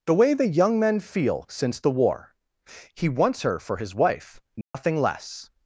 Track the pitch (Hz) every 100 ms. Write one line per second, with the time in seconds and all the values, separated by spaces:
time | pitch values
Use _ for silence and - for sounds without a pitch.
0 | - 170 262 285 247 151 196 226 220 214
1 | - 196 120 71 - - 127 120 147 131
2 | 113 65 - _ _ _ - - - -
3 | 165 123 214 262 131 85 - 95 104 98
4 | 170 - - - _ - - - 170 160
5 | 117 - - - - _